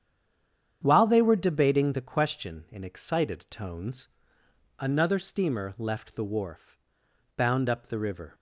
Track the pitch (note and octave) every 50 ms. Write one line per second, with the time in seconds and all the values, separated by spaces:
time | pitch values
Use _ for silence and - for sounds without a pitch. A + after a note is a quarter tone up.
0 | _ _ _ _ _ _ _ _ _ _ _ _ _ _ _ _ - C#3 D3 F3
1 | A3+ G#3 A#3 A#3 A#3 A3 A3+ F#3 - F3+ D3+ C#3+ C#3+ C#3 C#3 C#3+ C#3+ C#3+ C3 C3
2 | B2+ - - D#3 D3+ D3 - - - F#2 D#2+ D#2 D#2 _ A2+ G2+ F#2 F#2 - -
3 | - - E3 E3+ E3 G#2 F2 D#2+ - _ - - G#2+ F2+ E2+ E2 F2+ A#2 B2+ -
4 | - _ _ _ _ _ _ _ _ _ _ _ _ _ _ _ C#3 C3 C#3 D3
5 | E3 E3+ G3 F#3+ - - - - F#3+ D#3+ B2+ G#2+ G2 F#2+ G2 - A2+ A2 A2 A2
6 | - - _ - A2 G2+ G#2 A2 G2 F2 D#2+ - _ _ _ _ _ _ _ _
7 | _ _ _ _ _ _ _ - B2 A#2+ B2+ C3 C3 B2 A#2 - _ _ A#2 G#2+
8 | G#2+ G#2 F#2+ E2 E2 D2+ - _